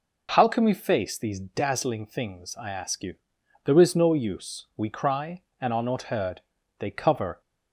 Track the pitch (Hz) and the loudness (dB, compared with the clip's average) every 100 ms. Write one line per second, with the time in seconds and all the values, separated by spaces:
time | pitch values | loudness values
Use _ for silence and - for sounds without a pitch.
0 | _ _ - - 226 233 220 - - 156 | _ _ 0 4 4 6 2 2 0 0
1 | 92 - 110 98 95 - 143 131 131 110 | 0 -4 -6 -6 -6 -4 -2 -2 -2 -4
2 | 107 - 110 90 87 - 110 95 87 - | -8 -8 -8 -10 -16 -12 -10 -8 -8 -8
3 | 98 82 _ _ _ _ - 147 170 170 | -8 -10 _ _ _ _ 4 6 6 6
4 | 170 156 110 90 - - - - 107 - | 2 2 -2 -6 -10 -16 -16 -8 -6 -2
5 | 143 135 156 180 _ _ 127 117 120 127 | -4 -2 -6 -14 _ _ -4 -2 -2 -4
6 | - 117 92 87 _ _ _ _ 104 - | -4 -4 -4 -6 _ _ _ _ -8 0
7 | 156 151 95 - _ _ _ | 2 2 -2 -6 _ _ _